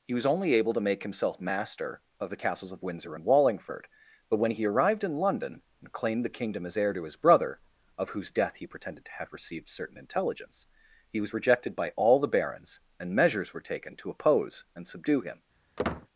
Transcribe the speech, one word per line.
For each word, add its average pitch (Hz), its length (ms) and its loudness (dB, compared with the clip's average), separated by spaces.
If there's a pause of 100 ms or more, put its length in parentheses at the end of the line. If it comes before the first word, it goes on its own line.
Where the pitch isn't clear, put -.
He 123 100 -6
was 120 120 -2
only 160 280 4
able 110 200 4
to 110 80 0
make 101 220 0
himself 101 360 -2
master 92 600 -4 (180)
of 98 100 -6
the 95 80 -8
castles 92 340 -4
of 92 120 -12
Windsor 87 320 -6
and 80 120 -12
Wallingford; 127 640 2 (400)
but 107 100 2
when 113 120 2
he 107 140 -2
arrived 156 380 2
in 165 140 -2
London, 131 440 -2 (200)
and - 100 -20
claimed 113 320 -2
the - 140 -4
kingdom 101 280 -6
as 87 120 -4
heir 104 160 2
to 90 100 -4
his 78 140 -10
brother, 113 420 6 (380)
of 95 140 -4
whose 98 200 -6
death 95 260 0
he 92 100 -12
pretended - 360 -12
to - 100 -18
have - 200 -10
received - 360 -10
certain - 280 -10
intelligence - 680 -6 (420)
he 110 100 -4
was 104 140 -4
rejected 117 420 2
by 85 220 -2
all 120 240 6
the 135 100 0
barons, 87 480 -2 (180)
and 90 160 -8
measures 120 400 2
were 80 80 -10
taken 73 360 -8
to - 120 -8
oppose 107 540 0 (100)
and 87 140 -12
subdue 135 320 0
him. 82 240 -10 (720)